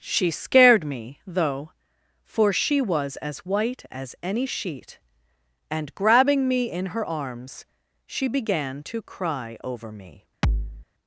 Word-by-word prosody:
She 180 -3 +1
scared 245 - +8
me, 135 -3 -8
though, 155 -5 -2 0.5
for 210 -3 +2
she 290 +6 +2
was 150 - -1
as 150 -2 -7
white 215 +7 -2
as 130 -1 -9
any 210 +9 -1
sheet, 175 - -7 0.7
and 155 -2 -4
grabbing 260 +6 +5
me 250 -2 +1
in 180 +2 -4
her 225 -1 -1
arms, 130 -6 -7 0.4
she 265 - -2
began 160 - -2
to 230 +7 -6
cry 135 - -6
over 120 -3 -7
me. 95 -7 -17
170 Hz, 130 wpm, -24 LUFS, 135-230 Hz, 0.7 s, scared